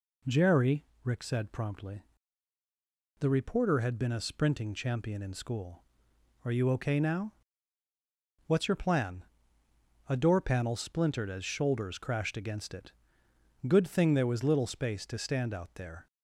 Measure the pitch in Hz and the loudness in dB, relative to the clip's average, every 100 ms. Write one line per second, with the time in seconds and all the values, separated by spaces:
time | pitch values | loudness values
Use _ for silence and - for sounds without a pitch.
0 | _ _ 131 127 185 156 123 147 _ _ | _ _ 0 4 6 6 4 2 _ _
1 | 123 117 - 120 104 - 110 98 95 101 | -4 -4 -2 -4 -4 -6 -6 -6 -10 -12
2 | _ _ _ _ _ _ _ _ _ _ | _ _ _ _ _ _ _ _ _ _
3 | _ _ 139 135 - 240 233 139 120 117 | _ _ 2 2 0 0 2 2 2 0
4 | 123 117 - - 151 143 107 101 127 117 | -2 -2 -6 0 0 0 -4 -4 -4 -4
5 | 113 101 98 95 - 117 90 87 _ _ | -4 -8 -8 -10 -6 -6 -6 -16 _ _
6 | _ _ _ _ 120 120 127 131 - 143 | _ _ _ _ -4 0 2 2 0 2
7 | 156 170 214 _ _ _ _ _ _ _ | 2 0 -4 _ _ _ _ _ _ _
8 | _ _ _ _ - 160 - 190 185 165 | _ _ _ _ -2 0 0 -2 2 2
9 | 98 90 - _ _ _ _ _ _ _ | 0 -8 -16 _ _ _ _ _ _ _
10 | - 131 160 185 - 123 117 117 - 165 | -4 2 4 4 2 0 2 -2 -4 0
11 | 165 127 101 95 - - 143 131 95 - | 0 0 -4 -6 -6 -2 0 0 -2 -6
12 | - 113 101 117 104 104 - 92 - _ | -4 -4 -4 -6 -6 -8 -8 -12 -14 _
13 | _ _ _ _ _ _ 127 185 180 - | _ _ _ _ _ _ 4 4 4 2
14 | 165 143 123 120 135 151 120 - 123 101 | 4 4 4 2 2 2 0 -4 -4 -4
15 | - 113 - 135 120 98 87 - 87 82 | -8 -8 -4 -2 -2 -4 -10 -12 -12 -14
16 | - _ | -20 _